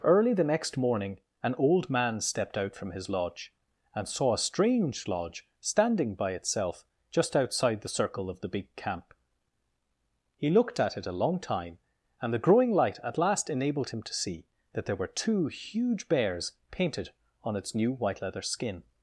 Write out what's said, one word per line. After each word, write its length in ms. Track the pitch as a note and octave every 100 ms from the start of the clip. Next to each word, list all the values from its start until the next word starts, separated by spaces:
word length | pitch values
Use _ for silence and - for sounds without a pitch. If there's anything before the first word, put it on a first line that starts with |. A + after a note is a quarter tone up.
"Early 300 | - F#3+ A#3
the 100 | G3+
next 340 | D3 D#3 - -
morning 420 | B2 A2 G2 F#2+ _ _
an 100 | B2 B2+
old 280 | C3+ F3+ -
man 340 | B2+ A#2+ A2
stepped 360 | - - G2+ G#2+
out 160 | G2+
from 160 | - G2+
his 180 | F2+ F#2
lodge, 460 | F#2+ F2 - - _ _ _ _
and 160 | A2 G2
saw 240 | - C3+
a 140 | G#2+ -
strange 600 | - G#3 B3 E3+ - -
lodge 400 | F2+ E2+ - _ _
standing 560 | - - A#3 A3 A#2+
by 160 | F#2+ G2
itself 540 | F#2 - A2+ F2+ - _ _ _
just 240 | - D#3+
outside 460 | D3+ B2 - B2+ G#2+
the 140 | G#2
circle 320 | - G#2+ - F#2
of 140 | F2+
the 60 | F#2+
big 280 | G2+ F2+
camp. 380 | - G#2+ F2 _ - _ _ _ _ _ _ _ _ _ _ _
He 140 | _ D3
looked 300 | F#3+ A#3+ -
at 180 | G#2+ -
it 80 |
a 100 | G2
long 240 | F2+ B2 F3+
time, 380 | - G2 E2+ E2+ _ _ _ _
and 140 | A#2
the 60 | A#2
growing 340 | D#3 A3 B3+
light 240 | F#3 A#2 -
at 160 | A#2 D3+
last 280 | F3+ G3+ -
enabled 440 | C3 C#3+ D3 B2
him 120 | A2+
to 100 | -
see 340 | - - E2 - _ _
that 140 | A2+
there 100 | -
were 120 | G2 F#2
two 400 | - - G#3 C#3+
huge 600 | - - A3 B3 G#3+ -
bears 460 | D3+ G#2 F2 - _ _
painted 400 | - F3+ G#2+ F2+ _ _ _
on 140 | A#2 G#2
its 180 | -
new 160 | A2 A2+
white 300 | C3 G#2 F#2+
leather 220 | F#2+ F#2+
skin. 400 | - - A#2+ F#2 _ _